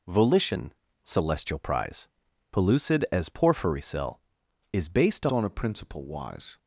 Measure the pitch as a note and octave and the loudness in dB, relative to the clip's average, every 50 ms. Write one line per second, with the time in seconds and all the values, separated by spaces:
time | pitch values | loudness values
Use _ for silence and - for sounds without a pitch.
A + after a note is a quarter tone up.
0 | _ - F2 G#2 A2+ A#2+ E3+ G3 - - G#2 - B1 - _ _ _ _ _ _ | _ 2 4 6 6 8 6 4 4 2 -4 -4 -6 -10 _ _ _ _ _ _
1 | _ - - F#2+ E2 D#2 D#2 D#2 - - E2 D2+ - - C#2+ B1+ G1+ G1+ - - | _ -2 0 0 2 2 -2 -2 -2 -6 -6 -6 -4 -2 -2 -2 -2 -6 -10 -12
2 | - _ _ _ _ _ _ _ _ _ - G#2 F#2 F#2 A#2+ C#3+ - - D#3+ D3+ | -14 _ _ _ _ _ _ _ _ _ 0 2 4 4 4 2 2 2 2 2
3 | - - - F#2 E2 - _ - E3 E3 D#3+ - - F2 D2+ C#2 - - - D2 | 2 0 0 -2 -2 -4 _ 2 2 4 4 2 0 -2 -2 -2 -4 -4 -4 -4
4 | C#2 B1 B1 _ _ _ _ _ _ _ _ _ _ _ - G2 D#2+ D#2+ F2 B2 | -4 -6 -8 _ _ _ _ _ _ _ _ _ _ _ -4 -4 -4 0 2 2
5 | D#3 G#3+ G#3 - - C#3+ B2+ A#2+ G#2+ G2 - - - A2+ G#2 - - _ - D2+ | 2 2 0 0 -2 0 0 0 -2 -2 -4 -4 -4 -4 -4 -6 -10 _ -12 -12
6 | C#2 C#2+ D2 C#2+ C2+ G#1 G1+ G1+ - - - _ _ | -10 -8 -8 -8 -8 -10 -10 -12 -12 -14 -14 _ _